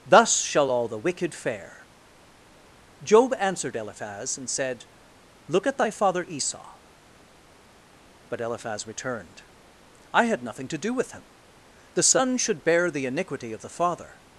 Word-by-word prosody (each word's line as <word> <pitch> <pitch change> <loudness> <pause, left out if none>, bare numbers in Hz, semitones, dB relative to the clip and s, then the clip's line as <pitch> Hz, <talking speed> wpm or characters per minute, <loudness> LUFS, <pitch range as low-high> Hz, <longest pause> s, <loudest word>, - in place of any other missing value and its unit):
Thus 225 0 +8
shall 145 -5 +2
all 120 -1 0
the 110 - -9
wicked 175 +6 -3
fare." - - -8 1.1
Job 235 +5 +6
answered 180 -9 -2
Eliphaz, 105 +3 -7
and 125 -3 -9
said, 130 -2 -3 0.6
"Look 185 +7 +1
at 275 0 0
thy 220 - +2
father 190 -4 0
Esau!" 150 -8 -5 1.5
But 120 -1 -7
Eliphaz 115 -2 -6
returned: 115 +1 -9 0.7
"I 220 - +6
had 210 -4 -1
nothing 135 -2 -10
to 160 - -5
do 220 +7 -4
with - - -3
him, - - -19 0.7
the - - +1
son 255 -1 +6
should 220 -3 0
bear 170 +1 +3
the 145 -3 -4
iniquity 130 -4 -5
of 110 - -11
the - - -14
father. 175 -1 -4
160 Hz, 145 wpm, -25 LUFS, 125-195 Hz, 1.5 s, Thus